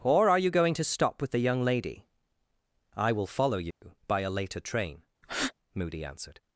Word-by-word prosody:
or 215 - +6
are 180 0 +7
you 185 0 +3
going 170 -2 +4
to 160 - -2
stop 155 - +1
with 140 -2 -3
the 120 - +1
young 125 +1 +2
lady?" 125 -1 -1 0.9
"I 110 +3 +2
will 105 -4 -1
follow 130 -2 +1
you 85 -1 -11
by 100 - +1
a 95 0 -2
later 95 -1 -4
train," - - -4 0.7
Moody 85 -3 -6
answered. 70 - -11
120 Hz, 185 wpm, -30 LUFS, 95-145 Hz, 0.9 s, are